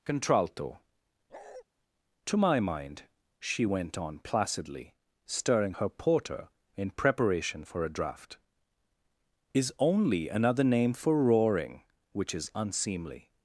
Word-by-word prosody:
Contralto, 145 -2 0 1.5
to 205 - +1
my 180 -9 +5
mind,' 75 -8 -5 0.3
she 120 - -1
went 95 -6 -2
on 80 -5 -7
placidly, - - -3 0.3
stirring 100 -4 +1
her 100 +2 -3
porter 165 -1 -1 0.3
in 100 0 -5
preparation 95 - 0
for 85 +1 -5
a 80 - -5
draught, - - -7 1.2
'is 135 -1 +2
only 160 - +3
another 120 +5 +2
name 120 -2 +3
for 155 +3 +2
roaring, 110 -5 +3 0.3
which - - -3
is - - -6
unseemly.' 100 -5 -4
110 Hz, 110 wpm, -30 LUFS, 90-135 Hz, 1.5 s, my